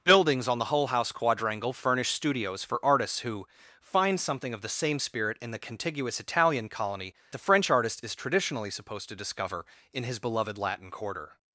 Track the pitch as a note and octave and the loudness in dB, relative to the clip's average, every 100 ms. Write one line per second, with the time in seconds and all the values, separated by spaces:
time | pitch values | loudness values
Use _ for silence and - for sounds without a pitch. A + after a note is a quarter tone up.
0 | - G3 D#3+ C3 B2 A#2+ A2+ D3 C3+ B2 | 10 8 8 2 2 0 2 0 2 2
1 | A2+ - A#2 A2 A2+ G#2+ A#2+ B2+ C3 B2+ | 0 0 2 2 0 -2 -4 -2 0 2
2 | A#2+ - D3+ C3+ G2 F#2+ - C3 C#3 C#3 | 0 -2 -2 -2 -2 -4 -4 0 4 4
3 | G#2+ - B2 G#2+ F#2+ _ - - _ F#3+ | 2 -4 -6 -8 -10 _ -20 -20 _ 2
4 | F#3+ F#3 - C3+ C3 A2 G#2+ - D#3 C#3+ | 2 0 -2 -4 -6 -8 -6 -2 -2 -2
5 | - A2+ G#2+ A2+ A#2+ A2+ - A2+ E3+ D3 | -4 -2 -2 -4 -8 -10 -10 -8 -6 -4
6 | B2 - G#2 F3 E3 C#3 A2 - G#2 G2 | -4 -6 -4 2 2 2 -4 -4 -4 -4
7 | F#2+ _ _ A#2 - G3 F#3+ C3 A2+ - | -10 _ _ -6 4 4 6 2 2 -4
8 | A2+ - B2+ F3+ - C3 G#2 - G#2 G#2+ | -10 -8 0 0 0 -6 -6 -10 -10 -12
9 | - G2+ G2+ - F#2+ F2 - - _ C3+ | -10 -10 -10 -6 -6 -6 -10 -20 _ -8
10 | A#2+ A#2 B2 A2+ G#2+ G#2 G2 G2 F#2 - | -6 -4 -2 -2 -2 -2 -4 -4 -10 -8
11 | G#2 F2+ D2+ _ _ | -8 -8 -12 _ _